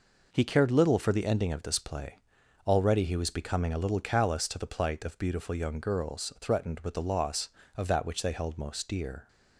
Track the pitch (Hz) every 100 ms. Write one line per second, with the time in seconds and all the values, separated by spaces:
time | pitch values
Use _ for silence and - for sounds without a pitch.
0 | _ _ _ - 120 147 135 127 165 110
1 | - 104 101 110 95 78 - - - 73
2 | 69 - _ _ _ _ - 98 98 107
3 | 85 87 87 - - 90 85 80 98 101
4 | - 117 104 80 - - - - 82 78
5 | 80 - 90 85 - 85 80 78 104 95
6 | 76 71 - - - 110 87 78 87 82
7 | 87 95 73 - - _ - - 92 82
8 | - - 90 82 82 80 73 - - 95
9 | 69 67 _ _ _